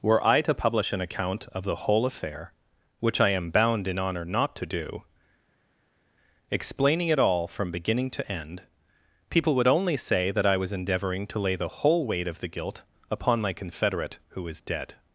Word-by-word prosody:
"Were 110 Hz, +1 st, +4 dB
I -, -, +7 dB
to 150 Hz, -1 st, +2 dB
publish 115 Hz, -4 st, +1 dB
an 95 Hz, -, -1 dB
account 95 Hz, +5 st, -4 dB
of 95 Hz, 0 st, -7 dB
the -, -, -1 dB
whole 110 Hz, +3 st, +2 dB
affair, 85 Hz, -, -6 dB, 0.5 s
which 115 Hz, 0 st, +1 dB
I -, -, +6 dB
am 90 Hz, -4 st, -1 dB
bound 110 Hz, 0 st, +3 dB
in 95 Hz, 0 st, -2 dB
honor 95 Hz, -2 st, -3 dB
not 85 Hz, -, 0 dB
to -, -, -5 dB
do, -, -, -6 dB, 1.5 s
explaining 160 Hz, +5 st, +2 dB
it 155 Hz, -3 st, +3 dB
all 90 Hz, -7 st, +3 dB
from 95 Hz, -1 st, -5 dB
beginning 110 Hz, +10 st, -1 dB
to -, -, -5 dB
end, 85 Hz, 0 st, -7 dB, 0.7 s
people 160 Hz, -3 st, +3 dB
would 125 Hz, -1 st, +3 dB
only 170 Hz, +3 st, +4 dB
say 95 Hz, -6 st, +2 dB
that 100 Hz, 0 st, +1 dB
I 95 Hz, -1 st, +5 dB
was 95 Hz, +1 st, -3 dB
endeavoring 95 Hz, +1 st, -2 dB
to 110 Hz, -, -4 dB
lay 95 Hz, -2 st, +1 dB
the 85 Hz, -2 st, -3 dB
whole 155 Hz, -, +2 dB
weight 90 Hz, -4 st, -1 dB
of 85 Hz, -, -5 dB
the -, -, -4 dB
guilt -, -, -7 dB, 0.3 s
upon 120 Hz, -2 st, +1 dB
my 100 Hz, -3 st, 0 dB
confederate 85 Hz, -1 st, -3 dB
who 90 Hz, -2 st, -8 dB
is 80 Hz, -1 st, -8 dB
dead. -, -, -5 dB
100 Hz, 190 wpm, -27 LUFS, 90-120 Hz, 1.5 s, I